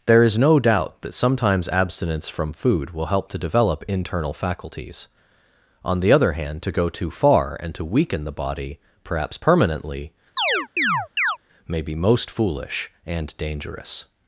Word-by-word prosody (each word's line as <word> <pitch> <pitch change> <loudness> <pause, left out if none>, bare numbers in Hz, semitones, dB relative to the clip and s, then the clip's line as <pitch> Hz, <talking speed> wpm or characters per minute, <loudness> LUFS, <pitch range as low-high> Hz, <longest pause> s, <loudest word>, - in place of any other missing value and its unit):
There 115 0 +9
is 110 -2 +4
no 150 +5 +6
doubt 115 -3 +1
that - - -9
sometimes 110 -8 +2
abstinence 90 -4 -1
from 75 -1 -5
food 80 0 0
will 80 -1 -5
help 95 0 -1
to - - -6
develop 120 -2 +1
internal 90 -6 -3
faculties. - - -7 0.8
On 90 0 0
the 90 - +4
other - - +6
hand 75 +1 -7
to - - -2
go 85 -2 0
too - - -5
far - - +4
and 85 -1 -8
to 85 - -6
weaken 120 - 0
the 75 - -7
body, 70 0 -7 0.2
perhaps - - -4
permanently, 75 -1 +1 1.5
may 80 -1 -3
be 80 0 -7
most 115 +8 +3
foolish, 110 -4 -3
and 80 -3 -6
dangerous. 75 -1 -5
85 Hz, 150 wpm, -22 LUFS, 75-105 Hz, 1.5 s, There